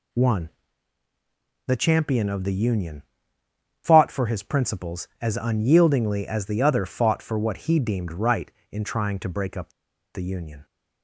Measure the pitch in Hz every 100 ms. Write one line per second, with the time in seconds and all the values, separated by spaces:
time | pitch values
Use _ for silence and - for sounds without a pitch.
0 | _ - 127 101 78 _ _ _ _ _
1 | _ _ _ _ _ _ - 127 - 160
2 | 151 127 101 98 95 95 117 113 85 73
3 | - _ _ _ _ _ _ _ - 160
4 | 143 - 113 107 - 143 127 98 87 87
5 | - _ 117 98 113 110 113 170 170 139
6 | 110 101 98 107 98 107 143 127 98 -
7 | 113 104 - 110 107 95 - 165 110 95
8 | 87 85 113 107 - _ _ 104 107 113
9 | 104 98 95 87 98 95 85 _ _ _
10 | _ - 90 92 80 71 67 _ _ _